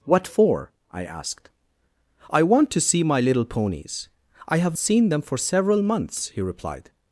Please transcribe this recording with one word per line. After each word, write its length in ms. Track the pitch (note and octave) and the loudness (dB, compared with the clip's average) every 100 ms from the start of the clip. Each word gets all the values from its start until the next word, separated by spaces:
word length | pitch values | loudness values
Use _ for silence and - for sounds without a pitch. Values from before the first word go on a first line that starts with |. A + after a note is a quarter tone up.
"What 220 | - F#3 - | 2 0 2
for?" 440 | - G#3+ D#2 C2 _ _ | 2 2 2 -6 _ _
I 140 | F2+ | -10
asked. 440 | F2 D#2+ - - _ _ _ _ _ _ _ _ - | -10 -10 -12 -14 _ _ _ _ _ _ _ _ -2
"I 120 | D3+ | 2
want 280 | E3 B3 D4 | 4 4 4
to 80 | E3+ | 0
see 240 | - F3 | 0 0
my 160 | D#3+ C3+ | 2 2
little 260 | B2 B2 A#2 | 4 2 0
ponies; 640 | A#2+ G#2 D#2+ - - - _ _ _ - | -2 -2 -4 -10 -14 -14 _ _ _ -4
I 100 | E3 | -2
have 200 | F3 E3 | 0 -2
seen 320 | - A3 A3+ | 0 2 2
them 120 | D3+ | 0
for 160 | - C3 | -2 -6
several 440 | - F#3 G3 G#3 | -2 -2 0 0
months," 480 | G3+ A3 A2 - - | 0 -2 -4 -10 -10
he 120 | - | -6
replied. 480 | F#2 F2 D#2+ C#2+ - _ _ | -6 -6 -10 -10 -16 _ _